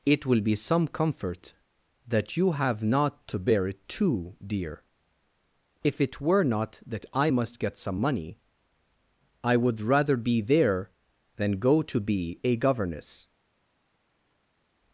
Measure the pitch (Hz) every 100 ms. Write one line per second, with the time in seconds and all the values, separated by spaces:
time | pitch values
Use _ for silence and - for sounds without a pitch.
0 | - 147 131 117 107 107 - 170 160 -
1 | 160 - 92 87 - _ _ _ _ _
2 | 120 113 104 - 185 143 135 110 110 135
3 | 147 - - 104 95 107 95 95 - -
4 | 202 107 82 - 101 101 82 78 _ _
5 | _ _ _ _ _ _ _ _ 147 -
6 | 139 - 143 196 151 107 110 - - 107
7 | - 131 151 127 117 - 104 - - 95
8 | 131 117 80 - _ _ _ _ _ _
9 | _ _ _ _ 120 123 123 113 107 139
10 | 143 131 113 117 107 156 123 92 98 _
11 | _ _ _ - 104 98 123 156 156 123
12 | 104 101 85 87 127 120 135 123 92 78
13 | - - - _ _ _ _ _ _ _
14 | _ _ _ _ _ _ _ _ _